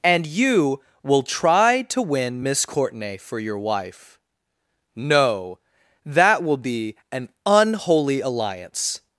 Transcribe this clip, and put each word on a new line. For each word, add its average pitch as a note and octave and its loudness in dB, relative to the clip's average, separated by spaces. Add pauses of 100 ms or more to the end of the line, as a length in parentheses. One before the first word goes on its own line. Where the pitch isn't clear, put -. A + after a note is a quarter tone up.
And F3 2
you D#3+ 0 (200)
will C#3 2
try G#3+ 2
to C4 -2
win B2+ -2
Miss C3+ -2
Courtenay A2 -4
for A#2 -10
your G#2+ -6
wife?'' G2+ -6 (760)
No. A2+ 0 (460)
That E3+ 4
will D3+ 0
be A#2 -4 (160)
an B2+ -8 (160)
unholy F3+ 2
alliance.' G#2+ -6 (180)